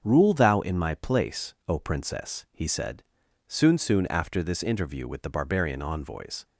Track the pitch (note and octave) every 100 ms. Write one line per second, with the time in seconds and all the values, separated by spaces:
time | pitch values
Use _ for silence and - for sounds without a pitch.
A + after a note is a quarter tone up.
0 | G#2+ C#3 G#3 D#3 A2+ G#2 - F2+ E2+ D#2
1 | - C3 A#1+ - - _ - D#2+ - D2
2 | - - - - _ _ D#2+ - - -
3 | _ _ _ _ _ - D#3 E3 - G2+
4 | F#2 E2+ E2+ F#2+ E2+ F2+ - A2 D#2 C2+
5 | B1 C#2 D2+ D2+ C#2+ F#2+ D#2+ C2+ C#2+ D#2+
6 | C#2+ - G1+ - -